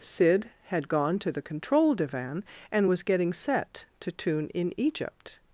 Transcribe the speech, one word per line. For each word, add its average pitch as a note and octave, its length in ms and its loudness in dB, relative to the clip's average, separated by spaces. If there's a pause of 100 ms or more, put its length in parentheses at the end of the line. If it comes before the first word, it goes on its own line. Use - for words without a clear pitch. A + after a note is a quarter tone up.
Sid F#3 460 2 (160)
had E3 220 -4
gone D#3 320 0
to F3+ 120 -4
the C#3+ 100 -6
control D4 540 2
divan C#3 480 -4 (280)
and G3+ 180 4
was F3+ 160 2
getting F3+ 300 2
set - 520 -4 (140)
to F3 120 -6
tune D#3 420 -2
in F3 240 -2
Egypt. - 640 -4 (140)